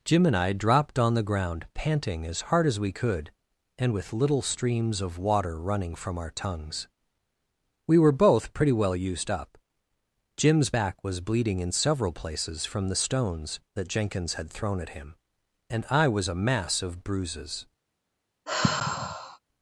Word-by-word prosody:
Jim 165 +3 +6
and 165 - +4
I 90 +2 +2
dropped 120 +9 +3
on 115 -1 +4
the 115 -1 +2
ground 90 -6 -3
panting 145 - -2
as 85 +1 -4
hard 170 0 +3
as 130 -9 +2
we 100 -1 -2
could, 95 -8 -3 0.5
and 125 -2 +1
with 100 0 -5
little 140 +3 +2
streams 115 -4 0
of 90 -3 -5
water 95 -4 0
running 90 -2 -3
from 90 +1 -7
our 85 -1 -7
tongues. 80 -4 -6 1.0
We 165 +1 +8
were 155 -2 +8
both 140 - +5
pretty 145 -1 +3
well 105 -6 +2
used 90 -3 -3
up. - - -5 0.8
Jim's 150 -2 +5
back 110 -6 -2
was 95 -2 -4
bleeding 110 0 0
in 90 0 -4
several 125 - +2
places 80 0 -5
from 100 -2 -3
the 95 - -2
stones 85 -8 -1
that 95 -4 -5
Jenkins 100 -5 -2
had 80 0 -9
thrown 100 -4 -4
at 80 - -10
him, 75 +4 -15 0.5
and 115 0 -3
I 150 +3 +6
was 100 -6 +1
a - - -3
mass 115 +7 +1
of 90 -1 -8
bruises. 95 -6 -6
100 Hz, 160 wpm, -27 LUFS, 90-120 Hz, 1.0 s, We